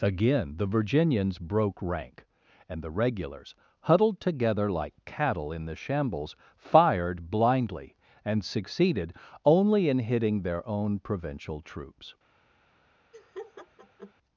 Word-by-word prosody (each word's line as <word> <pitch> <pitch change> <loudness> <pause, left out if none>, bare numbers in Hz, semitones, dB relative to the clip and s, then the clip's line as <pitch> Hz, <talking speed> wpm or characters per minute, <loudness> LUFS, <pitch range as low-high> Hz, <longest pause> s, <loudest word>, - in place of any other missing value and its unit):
Again 100 - +1
the 105 - -1
Virginians 110 - +2
broke 100 +3 -2
rank, 90 -4 -7 0.4
and 80 - -8
the 80 - -9
regulars, 110 +1 -3 0.3
huddled 185 +5 +4
together 110 - 0
like 75 -4 -4
cattle 75 +1 -3
in 80 -1 -8
the 80 -1 -8
shambles, 130 - -4 0.2
fired 85 -1 +4
blindly 115 -1 0 0.3
and 105 -1 -1
succeeded 110 - -1 0.3
only 190 +2 +6
in 130 -1 +2
hitting 110 -4 0
their 85 -2 -4
own 105 -1 -2
provincial 80 -7 -7
troops. 80 - -15
105 Hz, 110 wpm, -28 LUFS, 85-125 Hz, 0.4 s, only